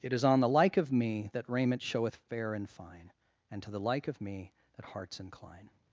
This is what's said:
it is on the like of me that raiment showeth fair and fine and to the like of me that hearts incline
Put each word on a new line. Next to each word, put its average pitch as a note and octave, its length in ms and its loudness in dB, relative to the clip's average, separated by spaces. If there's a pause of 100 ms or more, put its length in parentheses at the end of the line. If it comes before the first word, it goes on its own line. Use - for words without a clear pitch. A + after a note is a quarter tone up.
it B2+ 120 -4
is A#2+ 100 2
on C3+ 160 8
the B2 100 4
like D#3+ 280 6
of D#3 140 0
me A2+ 400 0
that A#2+ 160 -6
raiment B2+ 360 0
showeth A2+ 320 -2
fair A2+ 400 -6
and G2+ 120 -4
fine F2 440 -18 (400)
and G#2 120 -8
to G#2+ 80 -12
the G2+ 100 -6
like B2 260 -2
of D3 140 -8
me G2 320 -10 (240)
that - 100 -16
hearts - 320 -12
incline F#2 520 -18 (220)